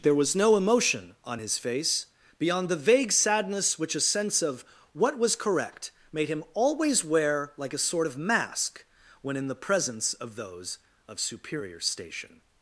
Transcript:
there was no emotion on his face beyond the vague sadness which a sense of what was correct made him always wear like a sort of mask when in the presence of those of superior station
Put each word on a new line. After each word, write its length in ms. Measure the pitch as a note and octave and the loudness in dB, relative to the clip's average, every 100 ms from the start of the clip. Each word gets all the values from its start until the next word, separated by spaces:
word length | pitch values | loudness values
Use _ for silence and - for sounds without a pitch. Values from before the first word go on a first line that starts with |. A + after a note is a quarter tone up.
there 120 | D3 | 6
was 200 | C#3+ C#3+ | 4 4
no 200 | F#3 A3 G#3 | 4 6 6
emotion 580 | F#3+ A#3+ - A#2 F2+ - | 6 4 4 0 -6 -16
on 160 | - A#2+ | -10 -8
his 200 | G#2+ - | -4 -4
face 480 | B2+ B2+ D#3+ - - _ _ _ | -2 -2 0 -2 -4 _ _ _
beyond 320 | E3 F3+ F#3 | 0 0 0
the 60 | E3+ | 2
vague 360 | C#3 B3+ A#3+ | 6 6 6
sadness 680 | - A3 G#3+ G3 G3+ - - | 2 2 2 0 -2 -2 -2
which 180 | D#3+ D#3 | -4 0
a 40 | |
sense 420 | - G3+ G#3 - | 0 0 0 0
of 220 | D#3+ B2 - - _ | -2 -4 -16 -20 _
what 240 | D3 A#3+ C#4+ | 0 0 2
was 180 | A3+ - | 0 2
correct 560 | G#3+ E3+ A2 - - _ - | 0 0 -2 -8 -16 _ -10
made 180 | D#3 D#3 | -4 -2
him 140 | D#3 D#3+ | -4 -6
always 500 | G3+ C4 D4+ D#4 A#3+ | 0 0 2 2 0
wear 480 | D#3+ D#3+ D3 D3 C#3+ - | 2 2 2 0 -4 -8
like 160 | C3+ | -6
a 40 | D3 | -4
sort 300 | - E3+ D#3+ | -2 0 -2
of 100 | C3 | -2
mask 720 | F3+ A3+ A2 - - - _ _ - - | 0 0 0 -4 -6 -8 _ _ -20 -10
when 140 | C3+ C#3 | -6 -4
in 120 | C3+ | -4
the 80 | B2+ | -6
presence 580 | - G3 B2+ A2 - | 0 0 0 -4 -6
of 220 | - B2 G#2+ | -6 -10 -10
those 420 | G2+ F2+ F#2 - _ _ - | -10 -10 -12 -14 _ _ -16
of 120 | G#2+ | -8
superior 600 | - A2+ - D3+ G2 E2 | -8 -8 -10 -8 -8 -6
station 600 | - - E2+ - - - _ _ | -6 -6 -10 -14 -14 -20 _ _